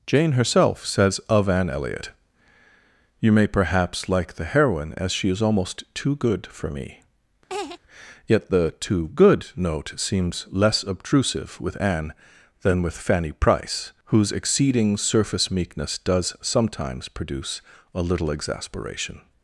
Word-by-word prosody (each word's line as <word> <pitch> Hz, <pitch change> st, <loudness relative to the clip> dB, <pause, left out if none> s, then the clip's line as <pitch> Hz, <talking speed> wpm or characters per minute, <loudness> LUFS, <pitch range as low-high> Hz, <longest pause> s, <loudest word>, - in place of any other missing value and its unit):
Jane 150 Hz, +3 st, +4 dB
herself 120 Hz, -2 st, +3 dB
says 95 Hz, -1 st, +3 dB
of 105 Hz, -3 st, +4 dB
Anne 90 Hz, -1 st, +2 dB
Elliot, -, -, -6 dB, 1.1 s
"You 115 Hz, -, +4 dB
may 105 Hz, 0 st, +7 dB
perhaps 95 Hz, -1 st, 0 dB
like 90 Hz, -2 st, -1 dB
the 80 Hz, -, -8 dB
heroine 90 Hz, -, +2 dB
as 95 Hz, +1 st, -3 dB
she 100 Hz, -, 0 dB
is 95 Hz, +4 st, -2 dB
almost 105 Hz, -4 st, 0 dB
too 140 Hz, 0 st, -1 dB
good 145 Hz, -, -1 dB
for -, -, -9 dB
me," -, -, -11 dB, 1.2 s
yet -, -, +2 dB
the -, -, +3 dB
too 85 Hz, -7 st, -2 dB
good -, -, +6 dB
note 80 Hz, -5 st, -4 dB
seems 90 Hz, -3 st, -2 dB
less 105 Hz, +3 st, +3 dB
obtrusive 100 Hz, +8 st, -1 dB
with -, -, -7 dB
Anne 80 Hz, -6 st, -2 dB, 0.5 s
than 90 Hz, -1 st, +2 dB
with 85 Hz, -1 st, -3 dB
Fanny 85 Hz, -7 st, -1 dB
Price, -, -, 0 dB
whose 105 Hz, -2 st, +3 dB
exceeding 120 Hz, -7 st, +2 dB
surface 105 Hz, -1 st, +1 dB
meekness 90 Hz, -2 st, -4 dB
does 90 Hz, -2 st, 0 dB
sometimes 70 Hz, -, -1 dB
produce 70 Hz, -1 st, -7 dB, 0.3 s
a 90 Hz, -, -3 dB
little 85 Hz, -3 st, -1 dB
exasperation. 75 Hz, 0 st, -7 dB
95 Hz, 135 wpm, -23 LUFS, 85-110 Hz, 1.2 s, may